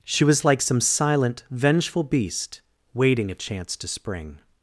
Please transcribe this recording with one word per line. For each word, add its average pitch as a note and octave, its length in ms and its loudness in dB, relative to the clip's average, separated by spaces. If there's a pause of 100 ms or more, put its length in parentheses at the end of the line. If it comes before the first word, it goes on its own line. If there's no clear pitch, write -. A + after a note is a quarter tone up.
She - 200 0
was D3 200 4
like C#3 180 4
some B2 200 0
silent, C#3 680 0
vengeful D3 540 0
beast B2+ 580 -4 (320)
waiting A#2+ 360 2
a F2+ 60 -8
chance - 420 -8
to - 100 -12
spring. D#2+ 500 -10 (260)